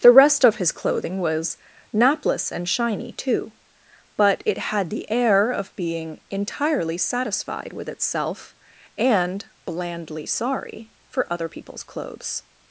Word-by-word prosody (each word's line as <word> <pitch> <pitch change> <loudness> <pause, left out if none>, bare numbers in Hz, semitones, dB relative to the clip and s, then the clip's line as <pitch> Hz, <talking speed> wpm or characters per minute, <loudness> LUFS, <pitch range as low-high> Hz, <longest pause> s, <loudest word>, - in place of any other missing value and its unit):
The 245 - +12
rest 280 +3 +8
of 230 -3 +8
his 180 -7 +2
clothing 185 +3 -2
was 160 -1 -1 0.4
napless 265 +7 +3
and 175 0 -5
shiny, 235 +3 0
too, 235 -4 -2 0.6
but 200 -2 +5
it - - +2
had 200 -5 -1
the 215 - -6
air 225 -2 +4
of 200 -5 -4
being 165 -3 -4
entirely 200 - -1
satisfied 245 +8 -2
with - - -9
itself - - -3 0.4
and 200 -4 +2 0.2
blandly 170 -3 -6
sorry 230 -3 -3 0.2
for 255 -7 -2
other 170 -1 -2
people's - - -11
clothes. - - -6
200 Hz, 130 wpm, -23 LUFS, 175-245 Hz, 0.6 s, The